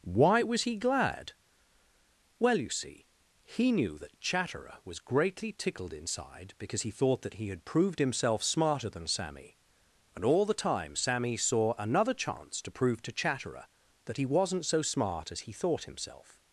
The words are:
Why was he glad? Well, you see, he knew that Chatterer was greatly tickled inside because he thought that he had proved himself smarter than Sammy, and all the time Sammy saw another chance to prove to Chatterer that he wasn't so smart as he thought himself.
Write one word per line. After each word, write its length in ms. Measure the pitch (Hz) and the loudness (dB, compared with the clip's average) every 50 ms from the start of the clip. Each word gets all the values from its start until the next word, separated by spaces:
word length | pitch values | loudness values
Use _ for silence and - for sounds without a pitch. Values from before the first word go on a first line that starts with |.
| - | -8
Why 380 | 87 90 107 139 175 214 233 | -2 4 6 6 8 8 4
was 220 | 233 220 240 220 - | 2 2 0 0 0
he 140 | 240 233 | -2 -4
glad? 560 | 202 214 247 269 269 208 131 - - - - - _ _ _ _ _ _ _ _ _ _ _ _ _ _ _ _ _ _ _ _ _ | 0 0 2 2 4 2 0 0 -4 -12 -14 -16 _ _ _ _ _ _ _ _ _ _ _ _ _ _ _ _ _ _ _ _ _
Well, 180 | 220 247 240 | 4 4 4
you 120 | 180 117 - | 2 0 -2
see, 360 | - - - 69 73 - _ _ _ _ _ _ _ _ _ | -4 -6 -6 -8 -14 -18 _ _ _ _ _ _ _ _ _
he 280 | - - - 240 254 | -8 0 2 4 4
knew 280 | 240 185 120 87 76 73 | 6 4 2 2 0 -6
that 200 | - - _ _ | -12 -16 _ _
Chatterer 580 | - - - 185 180 - - 76 - - - - _ | -4 -2 0 0 -2 -2 -6 -10 -12 -12 -16 -14 _
was 160 | 95 85 - | -12 -12 -12
greatly 540 | _ - 123 135 165 196 185 - 220 220 - | _ 0 2 2 2 2 0 -4 -8 -8 -8
tickled 400 | - - 190 - - 92 87 82 | -4 -4 -4 -4 -4 -8 -8 -8
inside 640 | 76 80 - - - 71 65 65 67 92 95 - | -8 -8 -8 -8 -8 -8 -12 -14 -16 -16 -18 -12
because 240 | _ 110 - - 101 | _ -10 -6 -4 -4
he 100 | - 113 | -4 -4
thought 300 | 98 - 135 131 131 - | 0 2 4 4 4 2
that 140 | - - - | -2 -10 -8
he 140 | 101 110 98 | -6 -6 -6
had 160 | 95 85 _ | -6 -8 _
proved 340 | - - 160 180 196 160 - | 0 2 4 4 4 2 2
himself 420 | 143 131 117 - - 120 110 104 | 0 2 2 2 2 2 2 2
smarter 480 | - - - 160 160 156 147 139 - 104 | 0 0 2 2 2 2 2 0 -2 -6
than 160 | - 85 82 | -8 -6 -4
Sammy, 520 | 78 - - 92 78 71 69 - - _ _ _ _ _ _ _ _ _ _ _ _ _ | -4 -2 -2 -4 -8 -8 -14 -18 -20 _ _ _ _ _ _ _ _ _ _ _ _ _
and 100 | - 90 | 0 4
all 220 | 120 151 190 208 | 4 6 6 4
the 80 | 202 208 | 2 0
time 420 | - - 185 135 98 82 73 73 | 0 0 0 0 0 -2 -4 -4
Sammy 400 | - - 127 123 123 120 120 117 | -4 0 0 0 0 0 -2 -2
saw 380 | 107 - - 123 113 110 110 117 | -2 0 2 2 4 4 2 0
another 360 | - 104 107 131 185 220 262 247 | -2 -2 2 2 4 4 2 0
chance 480 | - - - - - 76 71 - - | -2 -4 -6 -6 -8 -10 -12 -12 -10
to 100 | - - | -10 -10
prove 300 | - - 135 127 117 - - | -2 0 2 2 2 0 -6
to 80 | - | -8
Chatterer 540 | - - - 165 139 - - 82 64 64 - _ _ _ _ _ _ _ _ | -6 -2 -2 -2 -2 -2 -6 -12 -12 -14 -16 _ _ _ _ _ _ _ _
that 120 | - 113 | -8 -4
he 80 | - 139 | -2 0
wasn't 400 | 127 139 175 196 180 185 185 151 | 2 4 2 2 2 0 -2 -2
so 160 | - - 160 | 0 0 0
smart 520 | 147 - - 143 113 98 85 82 80 - 104 | 0 0 0 0 0 0 0 -4 -6 -8 -10
as 80 | - | -10
he 120 | - - 104 | -10 -12 -6
thought 300 | - - 180 151 - - | -2 0 0 0 -2 -4
himself. 560 | - - - - - - - - - - _ _ _ | -12 -12 -12 -12 -12 -12 -18 -20 -20 -20 _ _ _